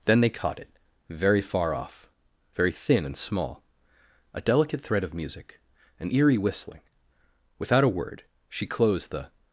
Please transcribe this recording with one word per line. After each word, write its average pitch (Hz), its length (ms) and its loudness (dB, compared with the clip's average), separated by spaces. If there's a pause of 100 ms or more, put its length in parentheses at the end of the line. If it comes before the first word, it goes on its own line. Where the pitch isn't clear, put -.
Then 113 160 6
they 120 80 4
caught - 300 -6
it, - 100 -20 (400)
very 98 320 2
far 87 320 -2
off, - 360 -10 (460)
very 90 160 0
thin 104 340 0
and 69 100 -8
small, 78 480 -6 (720)
a - 80 -8
delicate 147 400 0
thread 101 240 -2
of 78 100 -8
music, - 460 -10 (400)
an 87 120 -6
eerie 135 300 4
whistling. - 420 -4 (760)
Without 135 260 4
a 123 80 4
word, - 320 -6 (240)
she - 180 -6
closed 104 440 0
the 73 240 -8 (180)